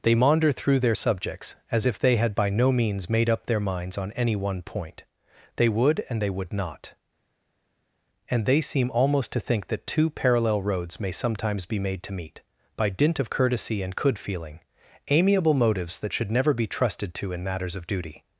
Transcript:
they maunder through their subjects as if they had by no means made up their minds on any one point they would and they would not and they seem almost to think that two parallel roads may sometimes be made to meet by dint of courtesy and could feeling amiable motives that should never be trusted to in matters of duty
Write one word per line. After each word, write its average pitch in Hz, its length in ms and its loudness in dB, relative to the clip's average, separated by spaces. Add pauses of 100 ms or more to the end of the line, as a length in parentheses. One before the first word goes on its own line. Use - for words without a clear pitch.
they 117 120 4
maunder 147 380 4
through 139 280 2
their 113 160 2
subjects 95 600 -2 (160)
as 113 160 2
if 113 100 0
they 127 200 4
had 110 180 0
by 101 140 2
no 117 220 2
means 104 380 0
made 113 200 2
up 113 180 -2
their 110 120 0
minds 92 380 -2
on 98 160 -4
any 120 220 0
one 98 260 -2
point - 420 -8 (520)
they 120 140 4
would 135 380 2
and 113 140 -2
they 104 80 0
would 95 240 -4
not 92 400 -6 (1400)
and 113 140 0
they 143 160 4
seem 127 300 0
almost 135 420 2
to 120 80 0
think 110 260 -2
that - 180 -6
two 156 240 0
parallel 117 520 2
roads 92 400 -2
may 95 100 -2
sometimes 107 540 -2
be 107 120 -4
made 95 240 -2
to - 120 -8
meet 85 300 -10 (340)
by 107 100 0
dint 135 320 2
of 127 100 -2
courtesy 120 520 0
and 92 160 -6
could 131 200 0
feeling 82 440 -8 (480)
amiable 170 440 4
motives 107 460 2
that 104 140 -4
should 104 180 -2
never 135 220 2
be 113 120 0
trusted - 480 -2
to 92 200 -4
in 87 100 -4
matters 92 320 -4
of 87 100 -8
duty 85 380 -6 (160)